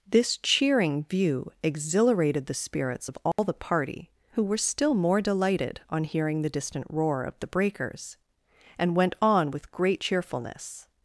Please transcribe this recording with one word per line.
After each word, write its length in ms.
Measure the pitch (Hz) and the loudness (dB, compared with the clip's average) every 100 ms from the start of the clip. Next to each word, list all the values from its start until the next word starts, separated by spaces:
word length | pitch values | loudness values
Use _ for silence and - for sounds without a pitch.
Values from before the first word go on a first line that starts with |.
| - | 4
This 300 | 220 240 - | 4 4 -4
cheering 680 | - - 277 262 165 147 | 0 2 4 4 2 0
view 460 | 151 185 185 131 - _ | -2 0 2 0 -6 _
exhilarated 840 | 160 151 151 185 240 208 151 143 135 | -4 -2 0 4 4 4 2 0 -4
the 60 | |
spirits 560 | 143 - 151 131 123 - | -8 -6 -4 -4 -6 -10
of 100 | - | -4
all 200 | 160 - | -2 0
the 100 | 190 | -2
party, 580 | - - 170 131 - - _ _ | -4 0 0 0 -8 -16 _ _
who 100 | - | -2
were 140 | 202 220 | -2 0
still 380 | - - 294 | -2 0 2
more 260 | 233 170 202 | 2 4 2
delighted 600 | 208 196 190 190 123 - - | 2 0 0 0 -2 -8 -6
on 160 | 156 | -4
hearing 360 | 156 160 156 156 | -2 -2 0 0
the 80 | 151 | -2
distant 380 | 147 - 143 - | -4 -6 -8 -6
roar 340 | 160 156 135 | -2 0 0
of 160 | - - | -4 -8
the 80 | - | -4
breakers, 720 | 180 202 196 123 - - - _ _ _ _ - - | 0 -2 -2 -8 -8 -16 -18 _ _ _ _ -18 -2
and 160 | 175 | 2
went 200 | 170 180 - | 4 2 2
on 300 | 220 202 151 | 4 4 2
with 200 | 143 - | -4 -10
great 320 | - 185 196 | -2 0 0
cheerfulness." 880 | - 185 - 131 113 - - - - _ | 0 -2 -2 -8 -8 -12 -16 -16 -20 _